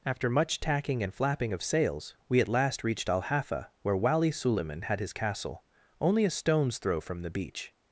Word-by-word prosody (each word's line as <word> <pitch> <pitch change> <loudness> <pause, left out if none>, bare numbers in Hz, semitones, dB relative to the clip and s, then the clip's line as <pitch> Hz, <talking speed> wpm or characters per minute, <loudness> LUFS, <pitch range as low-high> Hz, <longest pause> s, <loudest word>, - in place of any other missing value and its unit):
After 130 -1 -1
much 155 +6 +2
tacking 145 -6 0
and 95 -1 -2
flapping 135 -3 0
of 95 - -4
sails 75 0 0
we 125 - +5
at 120 - +4
last 130 +5 +1
reached 115 -3 -1
Al 90 0 +2
Hafa, 145 +3 -2
where 100 -1 +1
Wali 155 +10 +3
Suleiman 105 - -1
had - - -2
his - - -4
castle, - - -4 0.4
only 200 +8 +4
a 200 - +4
stone's 150 -6 +2
throw 80 - -1
from 85 -1 -8
the 85 - -6
beach. 95 -5 -7
125 Hz, 195 wpm, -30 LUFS, 95-145 Hz, 0.4 s, we